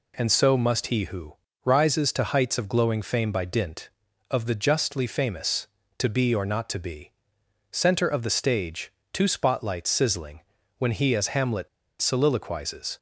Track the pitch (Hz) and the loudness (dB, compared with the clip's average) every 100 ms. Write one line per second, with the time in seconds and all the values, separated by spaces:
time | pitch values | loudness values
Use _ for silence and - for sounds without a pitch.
0 | _ - 113 - 139 131 120 117 - 117 | _ -4 0 4 6 6 2 0 0 -2
1 | 92 92 76 - _ _ 123 135 156 160 | -2 -6 -10 -18 _ _ 2 4 4 2
2 | 143 - 113 139 127 - 101 117 117 110 | 0 0 0 2 2 -2 0 2 2 0
3 | 101 120 110 98 90 117 87 78 - _ | -2 -2 0 -2 -2 -2 -2 -8 -18 _
4 | _ _ _ 127 113 110 139 156 - 139 | _ _ _ -2 0 0 2 0 0 -4
5 | 123 - 131 85 - - - _ _ _ | -4 -2 -2 -2 -4 -4 -8 _ _ _
6 | 117 110 127 110 98 107 113 95 85 76 | 0 2 2 2 0 -2 -4 -8 -8 -10
7 | - _ _ _ _ _ _ - 175 185 | -16 _ _ _ _ _ _ 0 2 2
8 | 175 139 113 - 139 117 85 80 - _ | 0 0 -2 0 0 0 -2 -8 -12 _
9 | _ - 196 - 135 123 107 90 - - | _ -2 0 2 0 0 -2 -4 -2 0
10 | 120 95 76 76 _ _ _ _ 123 92 | 0 0 -6 -14 _ _ _ _ -2 2
11 | 139 113 - 139 131 104 85 _ _ _ | 2 2 0 0 0 -2 -6 _ _ _
12 | - 127 147 123 - 80 73 73 - - | -2 2 2 2 -2 -6 -6 -8 -12 -10